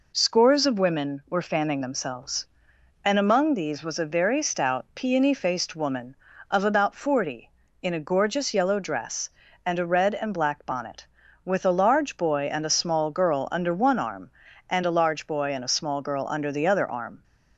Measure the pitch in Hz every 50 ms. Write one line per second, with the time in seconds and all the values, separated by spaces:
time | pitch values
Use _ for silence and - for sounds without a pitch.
0 | _ _ - - - - - 226 233 254 285 285 269 285 240 196 190 180 165 151
1 | 143 143 143 139 _ _ 180 180 165 - 185 156 151 156 147 139 131 127 135 -
2 | - 139 127 123 127 - - - - _ _ _ _ _ _ _ _ _ _ _
3 | - 202 202 202 202 202 220 254 302 320 285 202 160 151 151 139 156 165 147 -
4 | 165 151 156 170 175 202 254 302 - - - - 147 131 131 127 - _ _ -
5 | - 254 254 262 262 285 277 - - 180 180 170 - - - 160 151 139 135 127
6 | 120 127 135 _ _ - - - - _ - 202 190 214 208 208 202 - - -
7 | - 277 285 247 190 151 123 113 - _ _ _ _ _ _ _ - 185 170 160
8 | 147 - 185 190 208 214 - 285 262 - - 196 180 185 202 202 180 - 143 120
9 | 113 - - - - - _ _ _ - - _ _ 180 175 175 180 170 180 180
10 | 185 202 220 - 220 220 196 175 156 147 147 _ - - 131 123 117 107 - -
11 | - _ _ _ _ - _ _ _ 180 190 185 - 190 180 180 190 220 262 311
12 | 294 - - - 175 160 147 143 143 143 - 156 156 156 - - - 175 165 156
13 | 156 156 147 - 185 175 147 139 135 - - 175 180 175 170 180 240 269 262 196
14 | 127 110 101 95 95 - _ _ - - - - _ - 185 185 180 175 170 170
15 | 165 160 160 151 - - 160 147 143 143 139 131 123 123 - - 175 151 143 143
16 | 139 147 143 139 131 - 147 151 147 147 139 147 151 180 202 180 139 - 120 120
17 | 113 107 101 - _ _ _ _ _ _ _